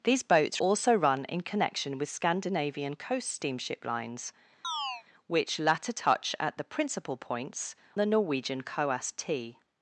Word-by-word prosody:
These 255 +2 +4
boats 150 - +5
also 210 +5 +5
run 135 -8 +4
in 175 +5 -4
connection 140 -8 -1
with 145 - -2
Scandinavian 170 -6 -1
coast 255 - -3
steamship 130 -5 -4
lines, 115 +1 -5 1.0
which 165 -1 +2
latter 160 +9 +2
touch - - +2
at - - -2
the - - -4
principal 305 -2 -3
points - - -5 0.2
the 205 - +4
Norwegian 140 - +1
coas 135 -2 -1
t. 115 -2 -5
155 Hz, 135 wpm, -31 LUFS, 135-210 Hz, 1.0 s, boats